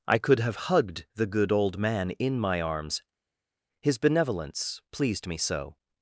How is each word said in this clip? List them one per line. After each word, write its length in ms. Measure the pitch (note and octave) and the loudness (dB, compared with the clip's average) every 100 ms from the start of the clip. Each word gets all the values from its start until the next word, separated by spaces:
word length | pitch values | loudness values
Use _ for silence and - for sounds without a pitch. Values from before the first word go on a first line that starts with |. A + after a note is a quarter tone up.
| - | 2
I 100 | A2 | 2
could 220 | - B2+ | 6 4
have 280 | A#2 G#2 - | 4 -4 2
hugged 380 | F3+ G#2 E2 - | 2 2 -8 -14
the 120 | G#2+ A2 | -4 -2
good 240 | G#2 G2 | 2 2
old 260 | G#2 G2+ F2+ | 4 2 0
man 340 | G#2+ A2 F#2 | -2 0 -2
in 280 | - C3 C3 | -2 -2 0
my 220 | G2+ F2 | 0 0
arms, 400 | D#2+ D#2 D#2 - _ _ _ _ _ _ _ _ | -2 -4 -6 -8 _ _ _ _ _ _ _ _
his 160 | D3 C3 | -2 2
benevolence 840 | D3+ D#3+ C#3+ F#2 D2+ - - - _ | 2 4 0 -2 -6 -8 -10 -10 _
pleased 360 | - C#3 F#2+ F2+ | -4 -2 -2 -6
me 100 | D#2+ | -6
so. 400 | - D#2 C#2 - _ _ | -4 -4 -6 -14 _ _